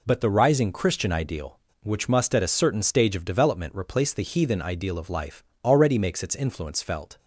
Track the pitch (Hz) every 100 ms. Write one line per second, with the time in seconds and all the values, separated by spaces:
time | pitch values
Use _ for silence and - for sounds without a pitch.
0 | - 127 113 101 131 139 107 - 185 -
1 | 101 82 78 80 67 _ _ _ 104 107
2 | - 123 - 123 90 - 160 107 - 135
3 | 113 95 87 95 147 90 82 98 90 127
4 | 143 - 95 175 151 98 82 87 92 85
5 | 82 82 73 - _ _ 120 143 151 120
6 | 92 - - - 135 - 78 - - 78
7 | 73 -